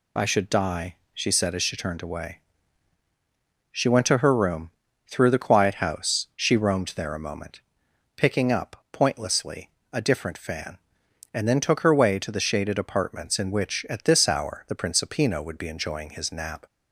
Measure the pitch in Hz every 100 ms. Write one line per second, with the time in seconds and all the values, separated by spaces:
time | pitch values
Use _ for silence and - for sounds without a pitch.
0 | _ - 104 107 95 104 95 87 90 -
1 | _ - 101 - 90 90 - - 95 85
2 | 85 85 82 - _ _ _ _ _ _
3 | _ _ _ _ _ _ _ - 123 123
4 | 120 135 143 123 95 80 82 _ _ _
5 | _ - 123 123 - 110 98 - 87 82
6 | - - - - - 117 104 95 90 -
7 | 78 76 76 73 78 - _ _ _ _
8 | _ - 147 - 127 110 - - _ -
9 | 139 - 98 - 76 85 92 _ _ 123
10 | 110 131 95 80 - 80 - 90 _ _
11 | _ _ - 117 110 135 - 156 165 147
12 | 113 98 - 104 - 107 98 101 92 101
13 | 90 - 82 - 95 104 95 - - -
14 | - 160 - 73 73 - - - 90 -
15 | - - 143 80 78 80 82 80 87 76
16 | 78 - 76 80 78 76 - _ _